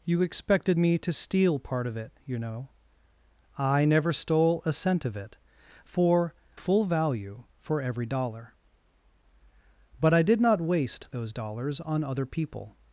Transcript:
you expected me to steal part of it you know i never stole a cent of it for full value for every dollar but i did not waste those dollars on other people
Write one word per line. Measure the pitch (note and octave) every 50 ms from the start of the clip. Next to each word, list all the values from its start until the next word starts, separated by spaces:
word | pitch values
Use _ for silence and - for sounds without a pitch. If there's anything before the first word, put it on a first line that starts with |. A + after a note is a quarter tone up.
| _
you | E3+ E3+ E3+
expected | F3+ F3 - - - - G3+ F#3 - F#3+ F3
me | E3 F3 E3+ E3+
to | E3 - - -
steal | - - - - F#3+ F#3+ F3+ D#3 C3+
part | - - C3 B2+ A#2+
of | A#2+ A2
it | A2+ A2 A#2 _ _ _
you | C#3 B2+ A#2
know | A#2 A2+ A2 A#2 C3+ - _ _ _ _ _ _ _ _ _ _ _ _ _ _ _ _ _
i | - C#3 C3+ C#3 C#3+ D3
never | D3+ D3+ D#3 D3 E3+ D#3
stole | - - - D#3+ D#3+ D#3+ E3 E3+ D#3+ -
a | D#3+ D3
cent | - - F#3+ F#3 E3+ -
of | B2 G2+
it | G#2 G2 - - _ _ _ _ _ _ - - - _
for | - - F3+ F3 E3+ F3 F3 E3+ E3 - _ _ _ _
full | - - F3 F#3+ G#3+ G#3+
value | F3+ E3+ D#3+ D#3+ D#3 B2+ G#2+ G2 G2 G2+ A2+ A#2 _ _ _
for | _ - D#3 D3
every | C3+ B2+ A#2 A#2+ A#2+
dollar | A2+ C3+ C3 B2+ A#2+ G#2+ A2+ A#2 - _ _ _ _ _ _ _ _ _ _ _ _ _ _ _ _ _ _ _ - _ - _ _ _ _ _ _ - -
but | C#3+ D#3+
i | E3 E3
did | E3 F3+ A3+ G#3+
not | A#3+ A#3 A3 F3
waste | E3 D#3+ F3+ E3+ C3+ A#2+ - - - -
those | - A#2+ A#2 G#2+
dollars | G#2+ B2+ A2 G#2+ G#2+ A#2 B2+ D3 C#3+ -
on | E3 D#3 D#3 D#3
other | D3+ C3+ C3 B2 C3
people | C3 - E3 D#3+ - - G#2 G2+ G#2 - _ _ _